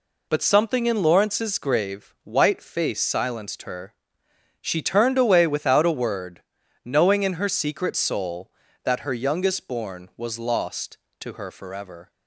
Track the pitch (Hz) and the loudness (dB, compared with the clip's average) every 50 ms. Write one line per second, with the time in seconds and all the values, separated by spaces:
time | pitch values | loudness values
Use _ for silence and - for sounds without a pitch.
0 | _ _ _ _ _ _ 160 151 - - - 202 226 214 - 247 233 233 233 220 | _ _ _ _ _ _ -2 -2 2 4 4 4 4 4 -2 0 0 0 0 2
1 | 180 156 165 190 208 214 - - 226 214 - - - 143 127 113 104 98 98 101 | 4 6 6 6 4 2 -2 -4 -4 -4 -4 -4 -2 0 0 0 0 -2 -6 -10
2 | - _ _ _ _ - 110 127 156 202 202 - - - - 175 170 139 107 - | -12 _ _ _ _ -2 2 4 4 4 2 -2 -10 -8 -4 -2 -2 -2 -2 -4
3 | - - - 117 117 127 120 113 104 101 - - - 110 92 90 92 101 _ _ | -4 -4 -2 -2 -2 -2 -4 -8 -10 -12 -12 -12 -12 -10 -10 -10 -10 -14 _ _
4 | _ _ _ _ _ _ _ _ _ _ _ _ - - - 160 - - - 196 | _ _ _ _ _ _ _ _ _ _ _ _ -8 -4 -4 -4 -4 2 2 4
5 | 226 262 262 262 254 226 190 175 170 160 143 147 - 139 131 147 160 170 160 123 | 4 4 4 2 4 6 6 6 6 4 2 0 2 4 4 4 4 2 2 2
6 | 123 113 101 95 90 90 87 - _ _ _ _ _ _ _ _ _ 123 131 147 | 0 -2 -2 -4 -6 -10 -12 -16 _ _ _ _ _ _ _ _ _ 0 2 4
7 | 170 190 202 202 202 190 180 156 196 - - - - 147 147 - 185 175 - - | 6 6 4 2 2 -2 -2 -2 -4 -4 -2 -2 -4 -4 -4 -2 -4 -4 -2 -2
8 | - - 127 104 95 87 85 87 95 _ _ _ _ _ _ _ _ 131 127 120 | -4 -2 -2 -2 -2 -4 -6 -8 -10 _ _ _ _ _ _ _ _ -2 -2 -2
9 | - 139 131 117 120 135 156 180 185 190 185 - _ - 127 117 110 98 92 90 | -2 -6 -4 -2 0 -2 0 2 0 0 -2 -2 _ -6 -6 -4 -4 -6 -8 -12
10 | 90 90 _ - 117 117 110 113 117 120 120 110 92 90 - - - - - _ | -14 -18 _ -8 -8 -8 -6 -6 -2 -2 0 0 -2 -4 -6 -10 -10 -12 -14 _
11 | _ _ _ _ - 123 - - 104 92 - - 98 92 95 98 101 92 90 85 | _ _ _ _ -12 -12 -10 -8 -10 -10 -10 -12 -12 -10 -10 -10 -10 -12 -14 -18
12 | 90 _ _ _ _ | -18 _ _ _ _